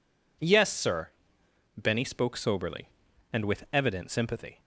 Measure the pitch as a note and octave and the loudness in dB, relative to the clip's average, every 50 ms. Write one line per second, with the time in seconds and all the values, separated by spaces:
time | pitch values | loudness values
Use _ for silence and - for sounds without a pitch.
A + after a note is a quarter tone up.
0 | _ _ _ _ _ _ _ _ D3+ E3 G3 A3 G3+ - - - - A#2+ F2+ E2 | _ _ _ _ _ _ _ _ 2 6 6 6 6 4 0 -2 0 0 0 0
1 | D#2+ - _ _ _ _ _ _ _ _ _ _ _ _ _ A2+ - G#2+ A2 A#2 | -4 -8 _ _ _ _ _ _ _ _ _ _ _ _ _ -2 0 0 2 2
2 | C3 - - - B2 B2 - - - B2 G#2 F2+ F2+ E2+ - - - _ _ _ | -2 -4 -2 -2 -2 -2 -2 -2 0 0 0 0 -2 -6 -6 -8 -14 _ _ _
3 | _ _ _ _ _ _ - A2+ G#2+ G#2 G2 - - _ - C#3+ C3+ B2 F#2+ F2+ | _ _ _ _ _ _ -4 -2 0 0 -2 -2 -4 _ 0 2 2 2 -2 -2
4 | E2+ - - B2 A#2 A2+ A#2+ - - A#2 - _ _ | -8 -4 -2 -2 -2 -2 -4 -8 -10 -16 -16 _ _